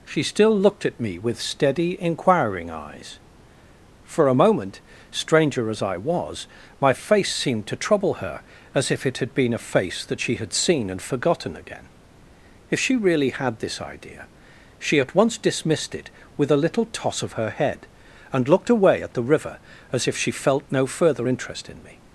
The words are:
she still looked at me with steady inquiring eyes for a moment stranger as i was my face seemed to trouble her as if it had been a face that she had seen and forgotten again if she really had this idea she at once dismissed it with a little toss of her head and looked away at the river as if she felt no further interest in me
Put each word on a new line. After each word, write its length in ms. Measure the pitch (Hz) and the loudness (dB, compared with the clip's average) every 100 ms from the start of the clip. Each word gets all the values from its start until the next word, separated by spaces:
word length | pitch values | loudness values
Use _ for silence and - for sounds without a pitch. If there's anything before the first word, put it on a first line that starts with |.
she 200 | - 165 | -4 -4
still 340 | - - 214 214 | -2 4 4 6
looked 280 | 196 - | 4 4
at 140 | 143 - | -6 -2
me 180 | 113 85 | -6 -2
with 200 | 113 113 | -4 -4
steady 600 | - - 143 147 170 180 | -8 0 0 2 -2 -2
inquiring 680 | 170 160 - 180 117 92 82 | -4 0 2 4 2 -2 -6
eyes 500 | 80 73 71 - - - - - - - - - - | -10 -12 -16 -18 -20 -20 -20 -20 -20 -20 -20 -20 -20
for 260 | - - 139 | -8 2 4
a 80 | |
moment 460 | 127 196 185 98 - _ - - | 6 6 4 -4 -12 _ -20 -12
stranger 600 | - - 160 151 127 110 | -10 2 4 4 0 -2
as 120 | 107 | -2
i 140 | 101 | -4
was 520 | 90 120 175 78 - - - - - | -4 -2 -4 -4 -10 -16 -20 -20 2
my 100 | 139 | 2
face 420 | 127 - 214 - | 2 2 2 2
seemed 340 | - 151 113 - | -2 -2 -2 -4
to 80 | |
trouble 400 | 127 - 208 190 | -6 0 2 2
her 280 | 113 92 69 - - - | -2 -6 -10 -14 -20 -4
as 160 | 143 127 | -2 0
if 140 | 143 | -2
it 140 | 135 - | -2 -4
had 140 | 123 | -4
been 200 | - 123 | 0 0
a 40 | 113 | 0
face 460 | - 135 92 - | 0 0 0 -6
that 180 | - 127 | -8 -6
she 180 | - 101 | -4 -4
had 160 | - | -4
seen 360 | - - 160 98 | -2 0 0 -2
and 140 | 92 | -6
forgotten 540 | - 131 165 165 104 82 | -6 -2 0 0 -4 -12
again 340 | - - - - - - - - - - - | -14 -18 -18 -20 -20 -20 -20 -20 -20 -20 -6
if 100 | 156 | -2
she 160 | - 262 | 0 2
really 340 | 190 165 135 | 2 2 0
had 280 | - 131 110 | 0 -4 -4
this 220 | 92 - | -8 -8
idea 480 | 71 73 78 73 - - - - - - | -12 -14 -18 -20 -20 -20 -20 -20 -20 -10
she 200 | - 151 | 0 2
at 160 | 127 | 4
once 220 | 175 226 - | 4 4 2
dismissed 580 | 175 - 160 151 - | -2 -2 -2 -2 -4
it 160 | - - - - - | -12 -14 -20 -14 -4
with 140 | 139 | 2
a 60 | 147 | 4
little 280 | 160 - 226 | 2 0 -4
toss 340 | - 120 - | -4 -4 -4
of 120 | 101 | -6
her 180 | - 107 | -4 -6
head 380 | - 139 78 - - - - - | 0 -2 -2 -14 -20 -20 -20 -4
and 160 | 135 123 | -2 2
looked 220 | 170 - | 2 4
away 340 | 233 185 107 | 4 4 4
at 120 | 85 | -2
the 80 | 131 | -4
river 360 | 120 151 - - - - - | 0 0 0 -14 -20 -20 -6
as 160 | 123 - | -2 -2
if 100 | - | -2
she 140 | - | -4
felt 400 | - 151 135 - | 0 0 0 -2
no 160 | 135 131 | -2 -2
further 420 | - 170 120 120 | 2 2 2 -2
interest 440 | 123 - 87 - | -2 -6 -12 -14
in 120 | - | -18
me 200 | - - - | -20 -20 -20